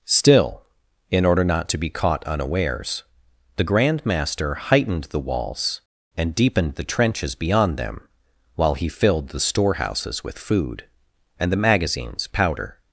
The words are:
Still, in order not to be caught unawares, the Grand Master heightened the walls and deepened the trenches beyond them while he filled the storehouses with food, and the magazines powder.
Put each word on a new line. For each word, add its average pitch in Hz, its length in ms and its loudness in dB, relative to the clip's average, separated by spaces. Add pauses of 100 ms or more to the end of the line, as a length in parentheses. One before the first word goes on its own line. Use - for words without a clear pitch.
Still, - 580 4 (460)
in 92 160 2
order 87 180 4
not 82 260 0
to - 80 -2
be 78 120 -4
caught 80 360 -2
unawares, 73 760 -4 (540)
the 98 60 0
Grand 120 420 0
Master 76 500 -2
heightened 98 500 0
the - 140 -4
walls 62 600 -6 (360)
and 82 180 0
deepened 92 400 2
the - 80 -8
trenches - 520 -2
beyond 92 420 2
them 58 300 -8 (480)
while 78 180 2
he 76 160 -2
filled 78 400 2
the 71 100 -8
storehouses 95 840 -2
with - 140 -10
food, 76 460 -2 (560)
and 90 120 0
the 95 60 0
magazines 85 760 0
powder. 82 460 -2 (140)